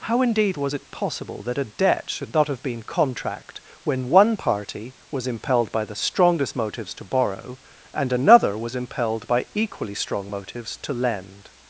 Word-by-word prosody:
How 240 +3 +2
indeed 215 -7 +2
was 140 0 -2
it 145 - -7
possible - - -5
that 125 +5 -4
a 140 - 0
debt 190 - +1
should - - -5
not 150 -1 +4
have 135 -3 -5
been 120 -5 -5
contract, 130 +3 -3 0.2
when 130 -1 -2
one 205 - +7
party 105 - -3 0.2
was 130 -4 -4
impelled 120 -1 0
by 110 -1 0
the 105 -1 -11
strongest 175 - +2
motives 110 -3 -4
to - - -13
borrow, 125 0 -2 0.3
and 140 -4 -2
another 130 - +7
was 115 +3 -5
impelled 115 -3 -3
by 120 0 +1
equally 210 - -3
strong 100 0 -3
motives 100 +4 -7
to - - -4
lend? 100 -6 -4
125 Hz, 175 wpm, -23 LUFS, 110-145 Hz, 0.3 s, one